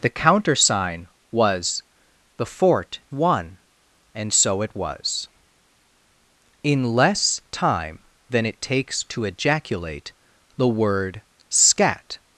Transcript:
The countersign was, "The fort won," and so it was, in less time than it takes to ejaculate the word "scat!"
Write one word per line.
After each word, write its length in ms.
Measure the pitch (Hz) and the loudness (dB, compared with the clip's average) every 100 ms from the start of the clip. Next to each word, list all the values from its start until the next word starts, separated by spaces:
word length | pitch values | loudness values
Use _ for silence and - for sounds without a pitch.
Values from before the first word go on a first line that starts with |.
The 80 | 127 | -4
countersign 960 | - 160 202 185 139 - 104 90 85 87 _ _ | 2 2 4 2 2 2 2 -2 -6 -14 _ _
was, 520 | 113 107 92 87 - _ _ _ _ _ - | 2 2 2 -4 -8 _ _ _ _ _ -10
"The 80 | |
fort 560 | 117 - 185 123 85 - _ | -10 2 2 2 -2 -16 _
won," 460 | 139 170 131 82 95 _ _ _ _ _ | -2 0 0 -4 -16 _ _ _ _ _
and 220 | 113 107 | -10 0
so 280 | - 113 98 | 2 2 0
it 120 | 107 | -4
was, 540 | 98 82 - - - - _ _ _ _ _ _ _ _ _ _ _ _ _ | -6 -8 -8 -10 -10 -12 _ _ _ _ _ _ _ _ _ _ _ _ _
in 320 | 147 143 123 117 | 0 0 2 4
less 440 | 156 202 - - _ | 4 2 -2 -4 _
time 480 | - 170 95 80 - _ _ _ | -2 0 0 -4 -12 _ _ _
than 180 | 120 113 | -2 -2
it 140 | - | -6
takes 440 | - 131 135 - | -4 -2 -2 -8
to 200 | - - | -8 -6
ejaculate 880 | 104 90 143 156 - 98 82 73 - _ _ _ _ - | -6 -2 -2 -2 -2 -8 -6 -10 -14 _ _ _ _ -2
the 120 | 127 | 0
word 540 | 110 107 98 95 104 _ _ _ | 2 0 0 -4 -10 _ _ _
"scat!" 720 | - - - 196 - _ - _ | 4 4 6 0 0 _ -20 _